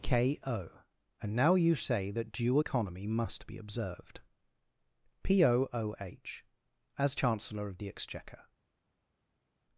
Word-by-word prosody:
K 125 +3 +2
O. 110 -10 -5 0.4
And 105 +1 -4
now 155 +9 +6
you 170 -2 +5
say 105 -6 0
that 115 +1 -4
due 120 +6 +2
economy 105 - 0
must 115 +1 -1
be 110 - -11
observed. 105 -2 -7 1.0
POOH. 120 - +1 0.5
As 140 0 +3
Chancellor 105 -5 0
of 95 -2 -10
the 100 - -6
Exchequer. - - -7
115 Hz, 110 wpm, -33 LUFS, 105-130 Hz, 1.0 s, now